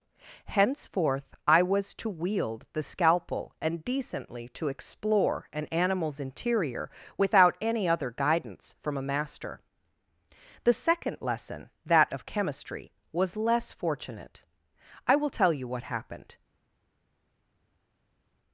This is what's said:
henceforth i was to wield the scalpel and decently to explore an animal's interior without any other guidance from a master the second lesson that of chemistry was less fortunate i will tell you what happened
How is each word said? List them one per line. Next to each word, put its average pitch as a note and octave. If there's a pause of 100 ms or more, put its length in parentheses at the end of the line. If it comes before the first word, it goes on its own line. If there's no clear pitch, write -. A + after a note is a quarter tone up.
(440)
henceforth F#3+ (140)
i D#3+
was G3
to -
wield E3
the D#3
scalpel D#3+
and E3
decently D3
to -
explore E3+
an D3+
animal's E3+
interior C3+ (280)
without F#3+
any A3+
other D#3+
guidance C#3
from C#3+
a C3+
master C#3 (1040)
the A#3+
second E4
lesson A2+ (160)
that D#3+
of -
chemistry - (200)
was F3+
less A#3
fortunate C3 (640)
i C4
will D4
tell F3+
you C3
what B2
happened - (2250)